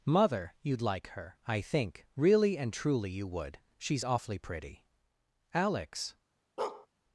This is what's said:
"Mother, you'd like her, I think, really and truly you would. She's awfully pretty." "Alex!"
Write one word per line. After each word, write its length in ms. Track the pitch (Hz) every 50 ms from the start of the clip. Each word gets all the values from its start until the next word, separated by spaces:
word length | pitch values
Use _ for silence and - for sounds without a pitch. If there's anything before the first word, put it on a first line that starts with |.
| _
"Mother, 500 | 139 151 190 220 190 131 98 85 - _ _ -
you'd 180 | 143 131 113
like 280 | 117 107 95 92 - -
her, 280 | - - 85 90 - _ _
I 140 | - 110 107
think, 460 | 95 - - 151 120 90 - - - _ _
really 420 | 131 143 185 214 214 214 202 190
and 160 | 143 143 113 -
truly 380 | - - 151 143 120 101 95
you 160 | 92 98 101
would. 320 | 92 90 87 76 69 - - _ _ _
She's 260 | _ - - 156 123
awfully 360 | 123 123 127 120 - - 104
pretty." 480 | 92 - - 90 80 76 71 - - _ _ _ _ _ _ _ _ _ _ _ _ _ _ -
"Alex!" 640 | 165 185 208 175 107 80 - - - - - - _ _ _ _ _ _ _ _ - - - - - - _ _ _ _ _